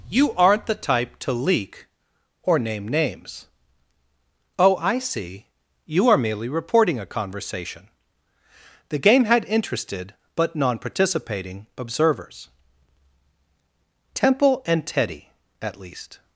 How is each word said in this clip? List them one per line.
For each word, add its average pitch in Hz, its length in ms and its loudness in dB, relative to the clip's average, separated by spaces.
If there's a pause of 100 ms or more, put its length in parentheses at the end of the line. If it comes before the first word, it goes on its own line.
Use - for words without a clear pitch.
"You 262 240 2
aren't 196 320 4
the 226 100 -2
type 123 440 -2
to - 140 -4
leak 123 540 -2 (560)
or 165 160 2
name 110 280 -4
names 120 600 -4 (1120)
oh, 190 160 6
I 196 220 -2
see. 98 480 -8 (400)
You 170 200 2
are 208 120 6
merely 110 280 -2
reporting 160 520 2
a 101 80 -8
conversation. 98 800 -8 (1000)
The 147 100 -4
game 240 240 6
had 220 220 2
interested, 107 680 -4 (220)
but 165 200 0
non 131 220 0
participating, 101 880 -4 (140)
observers. - 720 -2 (1600)
Temple 262 540 2
and 165 180 0
Teddy, - 460 -4 (320)
at 98 160 -8
least." - 400 -16 (160)